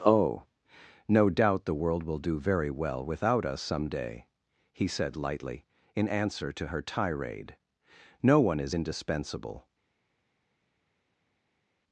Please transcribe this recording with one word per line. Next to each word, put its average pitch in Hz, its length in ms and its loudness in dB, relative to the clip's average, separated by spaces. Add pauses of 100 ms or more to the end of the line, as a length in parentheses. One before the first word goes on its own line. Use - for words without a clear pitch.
"Oh! 90 420 4 (640)
no 104 220 6
doubt 98 360 2
the 80 120 -2
world 85 240 0
will 80 160 -4
do 80 220 -2
very 80 320 0
well 67 340 -4
without 104 400 0
us 65 160 -4
some 76 300 -4
day," 60 380 -8 (440)
he - 160 -4
said 76 300 -4
lightly, 69 480 -6 (300)
in 104 120 0
answer 101 440 -4
to 78 160 -8
her 76 140 -4
tirade; 67 760 -6 (680)
"no 139 180 8
one 85 200 4
is 71 160 -2
indispensable. 76 960 -6 (2250)